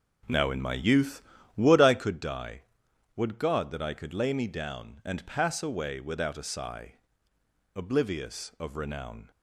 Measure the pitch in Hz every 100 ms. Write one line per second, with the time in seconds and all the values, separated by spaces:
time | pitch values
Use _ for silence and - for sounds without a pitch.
0 | _ _ - 73 69 65 65 64 87 139
1 | 139 - - - - - 123 160 135 123
2 | 107 82 80 65 58 58 _ _ _ _
3 | _ - 117 113 156 147 76 78 78 76
4 | 78 90 127 139 113 82 73 64 57 67
5 | - 90 - 143 165 - 160 101 73 67
6 | 69 80 78 73 69 - 62 58 58 _
7 | _ _ _ _ _ _ _ 98 90 139
8 | 117 80 62 - - _ 80 71 71 71
9 | 62 57 55 _